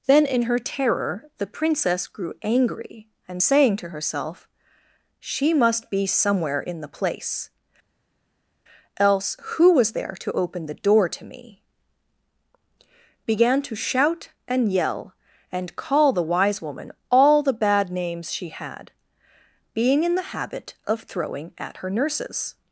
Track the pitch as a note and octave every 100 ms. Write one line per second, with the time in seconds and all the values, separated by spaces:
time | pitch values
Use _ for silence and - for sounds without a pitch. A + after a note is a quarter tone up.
0 | - C#4+ D4+ B3 A#3 A#3+ - - C4 F3+
1 | B2+ G3 D4+ _ G3+ - D#4+ D4+ F3+ F3+
2 | - - F3 - G#3 B3 A#3+ E3 - A3+
3 | - _ - F3+ - C#4+ C4 F#3+ E3+ D#3
4 | - D3 D3 E3+ _ _ _ _ _ _
5 | _ _ - - D4 D#4+ A#3 A3 - G3
6 | G3 - G3+ G3 D#3 C#3 - E3+ D3 -
7 | F3+ - - - - _ _ _ _ _
8 | _ _ _ _ _ _ _ - _ -
9 | G3+ G3 - - - - F4 E4 A3 -
10 | - - - F#3 F3+ F3+ D#3 - G3+ G#3+
11 | F3+ - G2 - - - _ _ _ _
12 | _ _ _ _ _ _ _ _ _ _
13 | _ _ - G#3+ A#3 C4+ C#4 G#3 - B3+
14 | D4 E4 - _ - C4 A3 F#3 D3+ G#2
15 | F#3 _ _ _ _ F#3 F3+ - - C#4+
16 | D4+ F#3+ D#3+ F3 G3+ G3+ D#3 C3 - -
17 | _ B3+ C#4+ D4+ C#4+ A3 G#3 G3+ F#3 F3+
18 | F3 E3+ E3 - E3+ - D3 - - _
19 | _ _ _ _ _ _ _ - A#3+ C#4+
20 | E4+ F4 - E3 B2+ B2 - - - A3+
21 | - F#3 D3+ C#3 D#3+ - - - F#3 G3+
22 | D4 - - - - - _